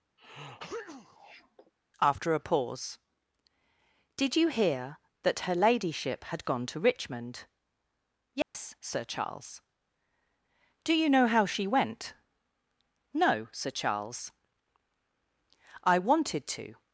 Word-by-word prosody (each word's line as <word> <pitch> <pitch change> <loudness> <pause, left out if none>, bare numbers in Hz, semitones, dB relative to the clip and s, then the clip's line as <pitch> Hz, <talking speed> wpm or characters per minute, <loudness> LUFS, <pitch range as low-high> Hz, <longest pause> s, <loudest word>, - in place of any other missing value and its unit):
After 145 +3 +3
a 155 - 0
pause. - - -2 1.2
"Did 275 -3 +1
you 330 0 +5
hear 150 - 0 0.3
that 180 0 0
her - - +1
ladyship 200 - +2
had - - -7
gone 125 - -2
to 155 - -6
Richmond?" 125 - -1 0.9
"Yes, - - -5
Sir - - -4
Charles." - - -7 1.2
"Do 320 - +3
you 320 -1 +4
know 260 -2 +7
how 225 -2 +5
she 195 +1 -2
went?" 270 +6 0 1.0
"No, 290 - +3
Sir 135 - -4
Charles." 105 -2 -3 1.5
"I 180 -1 +7
wanted 285 - +2
to - - -12
190 Hz, 100 wpm, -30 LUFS, -, 1.5 s, know